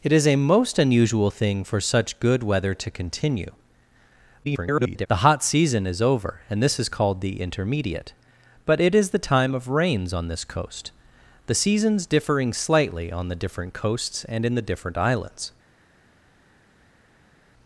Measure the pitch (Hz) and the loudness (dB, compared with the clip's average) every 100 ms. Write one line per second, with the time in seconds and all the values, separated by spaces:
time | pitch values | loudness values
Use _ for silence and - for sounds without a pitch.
0 | 147 156 147 139 139 202 254 - 139 120 | 4 4 4 4 4 4 4 2 4 6
1 | 113 110 101 - 104 98 95 104 - 120 | 4 4 0 0 -2 0 -2 -2 2 0
2 | 110 - 120 127 107 95 98 95 - - | 0 -2 0 0 0 0 0 -4 -8 -8
3 | 87 - 151 120 - - _ _ _ _ | -8 -4 -2 -2 -6 -14 _ _ _ _
4 | _ _ _ _ 147 143 87 147 120 92 | _ _ _ _ -6 -4 -2 -2 -2 -4
5 | 98 95 139 151 - 147 165 113 95 90 | -2 2 4 2 0 2 2 2 -2 0
6 | 120 131 90 - - 104 139 - 117 - | 2 2 -2 -10 -6 0 0 0 -4 0
7 | 104 92 95 98 90 - 98 147 120 78 | 0 0 -4 -4 -8 -6 -4 -4 -4 -6
8 | - _ _ _ _ - - 156 175 214 | -10 _ _ _ _ -8 0 4 4 4
9 | 190 202 - 131 131 131 123 143 180 113 | 2 -2 2 2 2 -2 -2 0 2 0
10 | 90 90 85 82 - 90 - - - - | -2 -4 -4 -6 -8 -8 -8 -12 -18 -20
11 | - _ - - - 120 196 208 220 208 | -20 _ -20 -16 -4 0 2 2 2 0
12 | 170 151 - 143 127 - - 160 131 85 | 0 0 2 0 0 -4 2 2 2 -4
13 | 85 87 90 87 95 - 90 - 107 117 | -6 -4 -4 -4 -6 -6 -10 -6 -4 -4
14 | - - - 113 117 120 101 87 90 85 | -6 -10 -8 -4 -2 -2 -2 -6 -4 -2
15 | 104 120 87 - - _ _ _ _ _ | 0 0 -4 -12 -16 _ _ _ _ _
16 | _ _ _ _ _ _ _ _ _ _ | _ _ _ _ _ _ _ _ _ _
17 | _ _ _ _ _ _ | _ _ _ _ _ _